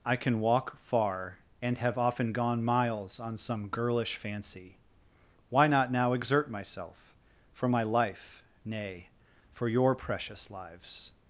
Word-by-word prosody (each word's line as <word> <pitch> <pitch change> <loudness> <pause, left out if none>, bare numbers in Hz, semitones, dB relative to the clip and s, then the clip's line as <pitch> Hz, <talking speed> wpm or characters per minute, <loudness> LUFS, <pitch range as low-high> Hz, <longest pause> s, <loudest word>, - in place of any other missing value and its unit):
I 120 +1 +2
can 125 -2 0
walk 115 +4 +2
far, 95 -6 -1 0.2
and 120 0 -1
have 120 0 0
often 120 -2 +1
gone 120 -1 0
miles 115 -5 +1
on 115 -1 -7
some 110 -2 -3
girlish 120 +2 0
fancy; 100 -3 -9 0.7
why 145 +4 +7
not 135 -3 +4
now 125 0 +3
exert 140 +4 +2
myself 100 -3 -9 0.4
for 125 - -2
my 120 -2 +3
life? 110 -4 -1 0.2
nay, 100 -5 -8 0.4
for 120 - -3
your 130 +3 +5
precious - - -6
lives?" - - -11
120 Hz, 140 wpm, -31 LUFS, 105-125 Hz, 0.7 s, why